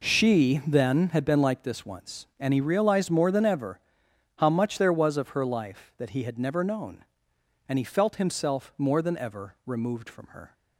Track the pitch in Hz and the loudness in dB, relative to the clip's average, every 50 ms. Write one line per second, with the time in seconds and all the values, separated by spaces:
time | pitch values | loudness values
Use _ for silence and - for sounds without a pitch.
0 | - - - - 220 226 214 170 139 127 135 151 131 160 143 143 131 127 131 156 | -2 0 2 4 6 6 6 6 6 4 2 0 0 2 2 4 4 4 2 2
1 | 180 175 165 165 139 151 151 143 143 135 131 - _ 127 113 - - 107 95 90 | 2 2 0 0 2 2 2 4 4 2 0 -2 _ -10 -10 -8 -10 -14 -14 -14
2 | _ - - - - _ _ _ 135 135 139 135 135 151 170 202 214 208 196 196 | _ -16 -18 -18 -18 _ _ _ -2 0 0 0 0 0 0 2 2 2 2 2
3 | 185 - 165 160 165 185 185 208 214 214 190 143 117 95 90 _ _ _ _ _ | 0 0 2 2 2 2 2 2 2 2 0 0 -6 -10 -12 _ _ _ _ _
4 | _ _ _ _ _ _ _ - 160 151 160 180 208 208 - - 196 185 170 160 | _ _ _ _ _ _ _ 2 2 2 4 2 0 0 0 2 2 2 4 2
5 | 156 151 147 147 131 - - 143 135 127 123 117 110 101 95 - - _ _ _ | 2 0 0 -2 -6 -4 -4 -4 -2 -2 -4 -4 -6 -10 -14 -18 -20 _ _ _
6 | 127 - 101 135 117 120 117 117 127 135 139 175 180 196 214 214 160 98 87 85 | -12 -8 -6 -6 -6 -6 -6 -4 -6 -4 -2 -2 -4 -4 -4 -6 -10 -12 -14 -18
7 | _ _ _ _ _ _ _ _ _ _ _ _ _ - 135 135 123 - - 196 | _ _ _ _ _ _ _ _ _ _ _ _ _ -4 -4 -4 -4 0 2 2
8 | 202 214 - - 196 180 - - - 147 135 131 - - _ - 143 135 143 160 | 2 2 0 -2 -2 -2 -2 -2 -2 -2 -2 -4 -6 -12 _ -2 0 2 2 2
9 | 160 175 175 160 123 113 101 101 98 107 - _ _ 127 127 113 113 120 120 117 | 0 -2 -4 -4 -6 -10 -10 -12 -14 -14 -18 _ _ -6 -4 -4 -2 -4 -4 -6
10 | 113 - - - - - - - 82 - _ _ _ _ _ | -10 -16 -18 -18 -20 -18 -18 -18 -18 -20 _ _ _ _ _